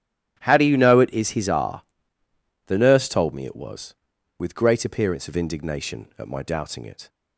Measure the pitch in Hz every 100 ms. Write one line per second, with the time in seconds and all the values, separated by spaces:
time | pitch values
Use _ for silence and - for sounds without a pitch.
0 | _ _ _ _ - 147 147 139 127 123
1 | 123 113 110 117 98 78 55 50 _ _
2 | _ _ _ _ _ _ _ 98 127 135
3 | - - 80 67 67 - 64 - - _
4 | _ _ _ _ 87 - 117 120 110 -
5 | 101 82 - 82 82 80 78 73 - 57
6 | - - 53 67 67 80 73 - 55 50
7 | - _ _